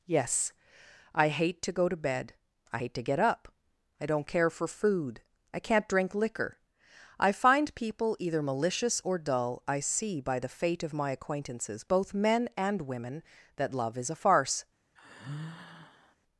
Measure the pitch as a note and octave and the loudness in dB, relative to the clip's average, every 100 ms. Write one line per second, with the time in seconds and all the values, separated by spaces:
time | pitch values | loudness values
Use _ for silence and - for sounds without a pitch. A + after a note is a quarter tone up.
0 | - D#3+ A#2+ - - _ _ - - - | 2 0 2 0 -2 _ _ -20 -20 -20
1 | - - D#3 D3 E3+ F3+ - F3+ F3+ F3 | -6 2 2 4 0 0 -4 0 0 0
2 | D3+ C3 - - _ _ _ A#2 B2 - | -2 -2 -6 -16 _ _ _ -6 -4 -4
3 | A#2+ C#3+ A3+ - - _ _ _ _ _ | -2 2 2 0 -8 _ _ _ _ _
4 | D3+ D3+ D3 F3+ E3 - E3 - G#3+ F#3+ | -2 -2 0 2 2 0 -6 0 2 2
5 | C#3 A2 _ _ _ F3 - A3 G#3 F#3+ | -2 -8 _ _ _ -12 2 2 4 0
6 | F#3 G#3 A3 - A2+ - _ _ _ - | 2 0 -2 -2 -8 -8 _ _ _ -20
7 | - - F#3+ G3+ B3+ C#4 D4 - A3+ - | -20 0 0 4 4 6 2 -4 -6 -2
8 | A3 - F3 D#3+ C#3+ C3+ E3+ - A#3+ - | -2 0 -2 0 0 0 0 0 -2 -2
9 | - F3+ D3 B2+ B2 B2 - C#3+ - - | -2 -2 0 0 0 -4 -4 -4 -2 -4
10 | A3 D#3+ C3 B2+ B2+ - F3 F3 D#3+ D3 | -2 -4 -2 -4 -4 -2 -2 -2 -4 -4
11 | C#3 C3 - D3 C#3+ A#2+ - G#2+ - F#3 | -4 -4 -6 -6 -6 -10 -8 -10 0 0
12 | F#3+ G3+ G#3+ A#3 A#3+ - G3 G3+ C3+ B2 | 2 0 2 2 0 -2 -2 -2 -4 -6
13 | A#2+ D3+ - - _ - C3+ C3 A2+ A#2+ | -6 -10 -14 -20 _ -4 -2 0 -2 -4
14 | B2 D#3+ G3+ E3+ C3 - - _ _ _ | -6 2 6 6 6 -4 -8 _ _ _
15 | - - B2+ D3 D#3+ E3 F3 E3 - - | -20 -16 -10 -8 -10 -12 -18 -20 -20 -20
16 | _ _ _ | _ _ _